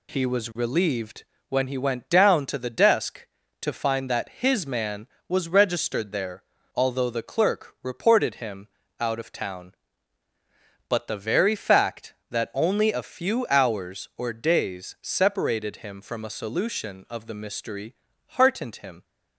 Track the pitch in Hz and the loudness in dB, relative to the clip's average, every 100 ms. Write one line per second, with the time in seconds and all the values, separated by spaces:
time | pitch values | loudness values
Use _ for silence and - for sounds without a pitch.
0 | - 139 127 123 113 110 120 147 185 123 | -6 -2 0 -2 -4 -4 0 2 0 0
1 | 110 - - _ _ 135 131 135 139 123 | -6 -12 -20 _ _ -2 0 -2 -2 -2
2 | - 175 202 165 139 135 120 117 202 117 | 2 6 6 6 2 -4 -6 4 4 4
3 | - - - _ _ _ - 135 139 135 | -2 -12 -20 _ _ _ -6 -2 0 0
4 | 131 120 - - 262 247 139 123 110 104 | 0 -2 -2 -2 0 0 -2 -4 -4 -6
5 | 113 _ _ 185 165 185 202 175 - 123 | -12 _ _ -2 4 4 4 0 -2 -2
6 | 104 101 95 92 _ _ _ - 131 123 | -2 -4 -4 -8 _ _ _ 0 0 2
7 | 123 113 - - 202 104 - _ 131 - | 0 -2 -4 2 2 2 -8 _ -8 2
8 | 226 226 139 - 110 98 101 _ _ _ | 4 6 4 -4 -10 -10 -16 _ _ _
9 | 117 113 113 - 104 92 90 _ _ _ | -4 -2 -8 -8 -8 -8 -14 _ _ _
10 | _ _ _ _ _ _ _ _ _ 120 | _ _ _ _ _ _ _ _ _ -2
11 | - 104 101 127 196 220 - 180 101 - | 0 -6 0 2 2 0 4 4 4 -4
12 | - _ _ 117 113 131 165 208 214 123 | -20 _ _ -4 -2 0 0 2 0 0
13 | - - 175 233 254 139 131 107 90 92 | -8 -6 -2 -2 2 4 4 0 -6 -12
14 | - - 123 113 147 170 104 90 - - | -14 -8 -8 -2 0 2 0 -6 -12 -14
15 | - - 190 196 143 113 104 - 107 98 | -10 0 2 2 0 0 -4 -8 -12 -12
16 | - 113 110 - 110 139 226 - 107 95 | -10 -8 -8 -8 -4 -2 -2 -4 -8 -10
17 | 92 117 113 104 107 - - 101 107 _ | -10 -10 -8 -8 -8 -10 -8 -8 -10 _
18 | _ _ _ - 262 254 123 - 98 87 | _ _ _ 4 4 4 -12 -10 -14 -14
19 | _ _ _ | _ _ _